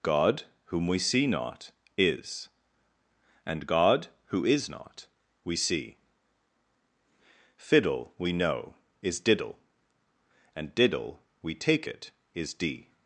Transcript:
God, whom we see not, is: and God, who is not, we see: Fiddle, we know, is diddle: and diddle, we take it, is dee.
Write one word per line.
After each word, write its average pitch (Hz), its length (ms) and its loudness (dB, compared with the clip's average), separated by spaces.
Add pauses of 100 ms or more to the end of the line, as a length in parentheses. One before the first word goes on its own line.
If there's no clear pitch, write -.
God, 85 400 2 (220)
whom 85 220 -2
we 92 100 0
see 127 300 0
not, 64 440 -6 (260)
is: - 520 0 (960)
and 78 220 -6
God, 95 400 4 (180)
who 95 200 -2
is 139 220 2
not, - 380 -16 (380)
we 87 120 -4
see: 69 420 -4 (1600)
Fiddle, 78 640 2
we 90 160 -2
know, 82 400 -2 (300)
is 90 160 -4
diddle: - 400 2 (960)
and 78 180 -10
diddle, 69 480 0 (220)
we 82 100 -6
take 156 340 -2
it, - 260 -12 (240)
is 80 180 -6
dee. 69 360 -6 (160)